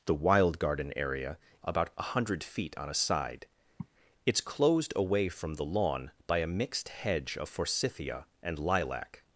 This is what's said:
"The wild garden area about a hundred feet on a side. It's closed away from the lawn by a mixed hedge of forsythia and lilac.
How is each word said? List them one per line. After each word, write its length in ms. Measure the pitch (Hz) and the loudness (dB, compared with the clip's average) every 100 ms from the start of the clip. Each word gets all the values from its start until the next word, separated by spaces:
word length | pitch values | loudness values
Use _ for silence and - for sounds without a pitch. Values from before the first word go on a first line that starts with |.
| - | 0
"The 80 | |
wild 420 | 78 82 101 90 80 | 2 4 6 6 2
garden 360 | 82 73 71 | 0 0 -4
area 420 | - 69 67 65 80 _ _ | -4 -2 -2 -6 -10 _ _
about 240 | - 90 85 - | -2 0 0 -2
a 60 | |
hundred 420 | - 127 110 90 | -2 0 0 -2
feet 320 | - - 85 - | -2 -6 -6 -6
on 140 | 73 | -4
a 40 | |
side. 520 | 80 - 82 64 62 - _ _ _ - _ _ _ | -2 2 0 0 -8 -16 _ _ _ -14 _ _ _
It's 160 | - 113 | 0 0
closed 520 | - - 147 165 151 - | -4 4 6 6 2 0
away 320 | 92 101 95 | 2 2 2
from 260 | - 82 | -2 -6
the 120 | 78 73 | -2 0
lawn 440 | 101 92 65 64 _ - | 2 2 0 -6 _ 0
by 120 | 85 | 0
a 80 | 82 | 2
mixed 420 | 90 127 - - | 0 -2 -6 -8
hedge 480 | - 110 82 67 - | -6 0 0 -2 -8
of 120 | 76 | -6
forsythia 760 | - 85 - 127 - 69 62 - _ | -4 -2 0 -2 -2 -6 -6 -12 _
and 160 | 87 76 | -6 -2
lilac. 640 | 76 95 69 64 - - _ | 2 2 0 -4 -8 -18 _